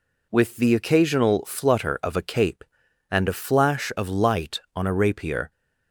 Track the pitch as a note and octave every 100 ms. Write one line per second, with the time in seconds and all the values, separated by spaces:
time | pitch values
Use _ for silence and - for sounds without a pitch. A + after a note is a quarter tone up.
0 | _ _ _ A#2 A#2 - A#2+ A2+ - D#3+
1 | E3 C#3 A2+ G2+ - - C3+ A#2 E2 C2+
2 | F2+ F2 - - F#2 - - _ _ _
3 | _ G2 F#2+ F#2 - C3+ C#3+ C#3+ - -
4 | F#2+ G2 A2+ G#2 D#2 - _ F#2 F#2+ F#2+
5 | G#2 G2+ D#2+ C2+ C2 _ _ _ _